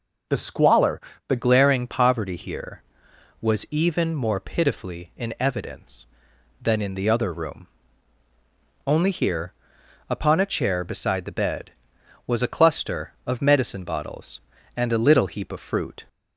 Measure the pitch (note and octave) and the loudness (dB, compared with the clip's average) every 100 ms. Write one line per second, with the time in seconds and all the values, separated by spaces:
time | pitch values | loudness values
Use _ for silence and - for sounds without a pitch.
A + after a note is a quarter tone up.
0 | _ _ _ C#3+ - - D3+ A3 A2+ D#2 | _ _ _ -4 -4 2 4 6 2 -2
1 | - - _ B2+ B2 B2 C#3 C3 B2 - | -12 -20 _ -2 4 6 6 2 -2 2
2 | B2+ B2 F#2+ F2 G2 D2 - - _ _ | 2 2 -4 -6 -6 -8 -8 -14 _ _
3 | _ _ _ _ A2 A2 - D3+ E3+ E3+ | _ _ _ _ -2 0 -2 0 0 2
4 | E3 D#3 A2+ G2 - - D#3 - F#2+ F2 | -2 0 0 -2 -2 0 0 -2 -8 -10
5 | F2 - A#2 - C3+ A#2+ E2 C#2+ - - | -12 -8 -8 -2 -2 -2 -8 -12 -8 -8
6 | - _ _ _ _ _ A#2+ A2 G2+ F#2+ | -8 _ _ _ _ _ -2 0 -2 -2
7 | G2+ A#2 G#2 E2 D#2 - F#2 _ _ _ | 0 0 -2 -4 -8 -10 -20 _ _ _
8 | _ _ _ _ _ _ _ _ - D#3 | _ _ _ _ _ _ _ _ 0 2
9 | F#3+ - A2 E2 E2+ _ _ _ _ _ | 0 0 -2 -2 -6 _ _ _ _ _
10 | _ B2 D3+ D#3+ G3 - A2+ F2+ F2+ - | _ -2 2 2 0 0 0 0 -2 -2
11 | A2 F#2 E2+ F2+ G2 D#2 - _ _ _ | 0 -2 -4 -4 -2 -4 -10 _ _ _
12 | _ - - A#2+ A#2+ - D#3+ - - E2+ | _ -16 -4 -2 -2 4 4 4 -4 -6
13 | - _ - B2 C#3 C#3+ A#2 G2 F2 D#2 | -8 _ -6 0 2 4 2 -4 -4 -6
14 | - - - - _ _ _ - A#2+ A2+ | -6 -12 -14 -18 _ _ _ -4 0 2
15 | A#2+ B2 F#2+ - F#2+ F2+ - G#2+ D#2 - | 6 6 4 -4 -8 -10 -4 -4 -4 -10
16 | - _ _ | -20 _ _